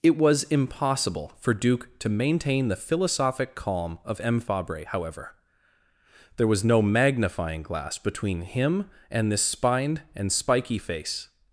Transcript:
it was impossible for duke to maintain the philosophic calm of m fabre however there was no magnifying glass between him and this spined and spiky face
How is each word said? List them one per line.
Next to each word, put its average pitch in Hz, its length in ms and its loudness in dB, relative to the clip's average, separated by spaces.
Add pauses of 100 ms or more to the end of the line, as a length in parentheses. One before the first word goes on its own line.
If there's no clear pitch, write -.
it 165 140 6
was 147 260 4
impossible 135 960 -2
for 123 140 2
duke 120 460 0
to 110 100 -2
maintain 135 580 0
the 95 80 0
philosophic 143 760 -2
calm 85 500 -4
of 110 160 -6
m 117 200 0
fabre 87 460 -4
however 82 520 -8 (1000)
there 117 100 4
was 104 160 4
no 113 180 6
magnifying 104 800 2
glass 78 340 -8
between 98 460 -4
him 151 460 -2 (220)
and 110 180 0
this 104 140 0
spined 135 600 0 (120)
and 98 160 -4
spiky 123 460 0
face - 520 -8 (240)